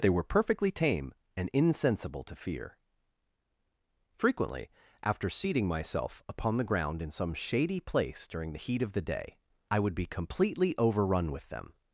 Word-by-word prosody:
They 100 - +7
were 90 -2 +3
perfectly 210 -2 +3
tame 115 - +1 0.2
and 90 -1 -2
insensible 140 - +3
to - - -13
fear. - - -7 1.4
Frequently, - - +1 0.3
after - - 0
seating 190 - +1
myself 80 -2 -2
upon 115 +1 -1
the 130 - +2
ground 80 -7 0
in 80 - -5
some 85 +1 -3
shady 160 - +1
place - - -1
during 80 -1 -6
the 75 - -9
heat 125 +10 -2
of 110 -5 -1
the - - -1
day, - - -5 0.3
I 105 0 +4
would 100 -3 +1
be 90 0 -2
completely 180 - +1
overrun 100 -8 +3
with 70 - -9
them. - - -10
105 Hz, 160 wpm, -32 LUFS, -, 1.4 s, They